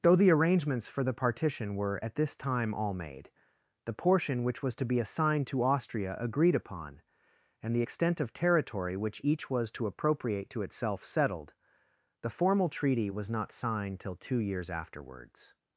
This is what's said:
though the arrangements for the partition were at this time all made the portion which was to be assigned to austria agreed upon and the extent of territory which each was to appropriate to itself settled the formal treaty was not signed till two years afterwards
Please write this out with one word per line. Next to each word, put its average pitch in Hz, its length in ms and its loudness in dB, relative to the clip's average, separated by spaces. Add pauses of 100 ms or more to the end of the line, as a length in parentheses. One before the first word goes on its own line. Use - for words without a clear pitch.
though 175 120 8
the 185 160 8
arrangements 151 560 4
for - 160 -2
the 127 100 2
partition 120 640 0
were 101 280 -2
at 113 140 -6
this 151 180 0
time 120 400 -2
all 101 200 -2
made 76 360 -8 (540)
the - 80 -6
portion 147 520 2
which 123 180 -2
was 131 140 -2
to 127 100 -2
be 123 120 0
assigned 151 500 0
to 131 140 -2
austria 120 560 0
agreed 139 380 2
upon 78 460 -6 (600)
and 117 140 -2
the 120 60 4
extent 165 400 0
of 123 120 -2
territory 120 640 0
which 104 280 -4
each 147 260 0
was 120 220 0
to 113 160 -4
appropriate 113 640 -2
to 110 100 -4
itself 101 420 -4
settled 98 500 -2 (680)
the 117 80 -4
formal 185 400 2
treaty 120 400 0
was 98 180 -6
not 110 240 -2
signed 101 480 -2
till 92 160 -6
two - 220 -4
years 95 320 -2
afterwards 67 840 -10 (200)